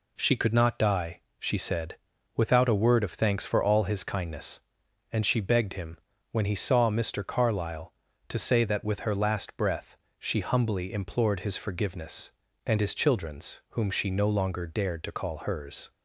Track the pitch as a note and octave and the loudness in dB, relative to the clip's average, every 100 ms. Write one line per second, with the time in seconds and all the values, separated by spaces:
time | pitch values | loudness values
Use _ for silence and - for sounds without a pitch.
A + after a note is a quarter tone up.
0 | _ - - B2+ A2 A2+ A#2+ - G#2+ F#2+ | _ -6 0 2 2 4 4 4 2 2
1 | E2+ - _ _ - F#2+ - F2 E2 - | -2 -10 _ _ -4 0 0 -2 -4 -12
2 | _ _ _ - A2+ B2 B2 G2+ A#2 A#2+ | _ _ _ -2 4 4 4 4 4 4
3 | G2+ - G#2+ G2+ - A2 - G#2+ F#2 G2+ | 0 0 0 0 0 2 4 2 2 -2
4 | - G2 E2+ D2+ - - _ _ _ _ | 0 -2 -4 -4 -4 -6 _ _ _ _
5 | _ A2 G#2+ A#2 G2 A#2+ G2+ - E2 D#2+ | _ -2 0 0 2 2 2 -6 -8 -12
6 | _ _ _ A2+ G#2 G#2 - B2 A#2 G#2+ | _ _ _ -2 0 0 2 4 4 2
7 | A2+ - - - A#2+ G2+ E2 D#2+ D#2+ _ | 0 -2 -4 0 0 0 -4 -6 -10 _
8 | _ _ _ A#2 - A#2+ A2 G#2 G#2+ G2+ | _ _ _ 0 2 2 2 0 0 -2
9 | A2 G2+ G#2 G#2+ - - G2+ D#2+ - - | -2 0 0 0 -4 -2 -2 -2 -8 -20
10 | _ _ - A2 - B2+ A2+ G2 F#2 G#2 | _ _ -4 -2 0 0 0 -2 -4 -6
11 | F#2+ - A2 G2 G#2+ - - F2 G2+ E2+ | -4 0 0 0 -2 -4 -4 -4 -4 -4
12 | D#2+ - - _ _ _ - G#2+ G#2 - | -6 -6 -6 _ _ _ -2 0 0 2
13 | D3+ A#2 E2 C#2+ - - _ - G#2 - | 2 2 -2 -6 -8 -8 _ -2 -2 0
14 | G2+ F#2+ G#2 G#2 F#2+ F#2 E2+ F2+ G2 E2 | 0 2 2 2 0 -2 -4 -2 -2 -2
15 | - - F2+ D#2+ - E2+ C#2+ - - _ | -6 -4 -4 -4 -4 -4 -4 -8 -8 _